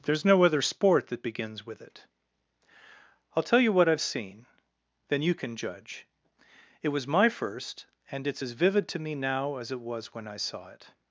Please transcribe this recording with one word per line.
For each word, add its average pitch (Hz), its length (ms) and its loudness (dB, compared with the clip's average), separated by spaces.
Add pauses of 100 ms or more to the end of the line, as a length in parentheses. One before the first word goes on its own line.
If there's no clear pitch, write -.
There's 147 220 0
no 196 180 8
other 151 200 4
sport 180 440 2
that 127 140 -6
begins 110 440 -8
with 110 140 -12
it. - 260 -20 (1300)
I'll 165 80 2
tell 240 160 4
you 240 120 4
what 180 160 6
I've 160 140 2
seen, 107 460 -8 (640)
then 143 120 0
you 175 140 2
can 117 220 -8
judge. 98 500 -10 (720)
It 156 80 -2
was 139 160 -4
my 165 220 4
first, 120 580 -6 (240)
and 135 160 -8
it's 139 160 -4
as 127 120 -6
vivid 190 380 2
to 170 100 -6
me 156 160 -6
now 135 420 -2
as 120 140 -8
it 127 100 -6
was 117 320 -8
when 110 140 -10
I 104 100 -12
saw 92 320 -10
it. - 220 -20 (200)